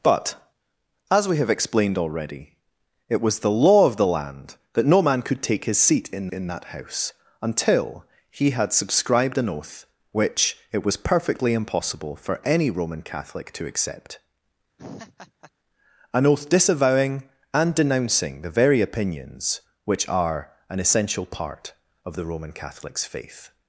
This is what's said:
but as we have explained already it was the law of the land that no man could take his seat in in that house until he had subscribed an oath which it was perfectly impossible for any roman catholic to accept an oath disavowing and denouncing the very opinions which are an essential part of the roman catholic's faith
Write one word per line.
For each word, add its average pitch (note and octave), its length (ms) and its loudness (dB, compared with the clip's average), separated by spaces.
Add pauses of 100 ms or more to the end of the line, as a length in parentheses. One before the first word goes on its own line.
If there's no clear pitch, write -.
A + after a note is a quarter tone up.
but - 320 2 (720)
as G3+ 180 4
we F3 100 0
have B2 120 2
explained G#2 480 2
already D2+ 600 -6 (520)
it A2+ 120 0
was A2 180 0
the G#2 120 0
law F3 340 6
of A#2 120 0
the G#2 100 4
land C#2+ 480 -6 (180)
that A#2 120 2
no F3 160 6
man C#3 200 2
could - 220 -4
take - 220 -2
his A2 120 0
seat - 320 2
in F#2+ 200 -8
in F#2 180 -6
that F2 200 -8
house - 460 -10 (280)
until A2+ 640 0 (260)
he C#3+ 200 2
had A#2+ 220 0
subscribed B2+ 680 0
an B2 100 0
oath D2+ 380 -8 (260)
which - 460 0 (140)
it G2+ 120 -2
was G#2 120 2
perfectly - 580 0
impossible E2 640 -4
for - 280 -6
any D3+ 260 2
roman E2 320 -4
catholic - 500 -10
to - 140 -8
accept - 520 -8 (1900)
an C3 140 4
oath D3 220 2
disavowing C3+ 760 4 (300)
and D#3+ 200 2
denouncing B2 680 0
the E2+ 80 -6
very B2 300 4
opinions E2+ 800 -4 (240)
which - 220 0
are E2 440 -2 (180)
an F#2+ 100 -6
essential G#2 460 0
part - 480 -10 (320)
of F2 120 -8
the F2 100 -4
roman D#2+ 260 -8
catholic's - 540 -10
faith - 440 -14 (200)